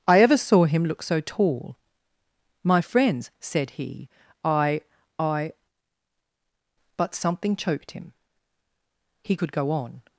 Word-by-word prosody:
I 180 +2 +9
ever 285 +6 +8
saw 210 -8 +5
him 165 +1 +1
look 160 -1 -5
so 165 -2 0
tall. 155 - -2 0.9
"My 180 -1 +5
friends," 225 - +1
said - - -3
he, - - -10 0.3
"I 150 -1 +1 0.4
I" 155 0 -2 1.4
But - - -2
something 195 +4 -2
choked - - -4
him. - - -15 1.1
He 200 -3 -2
could 170 -5 -5
go 145 0 -2
on. 130 -5 -5
165 Hz, 125 wpm, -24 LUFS, 150-195 Hz, 1.4 s, I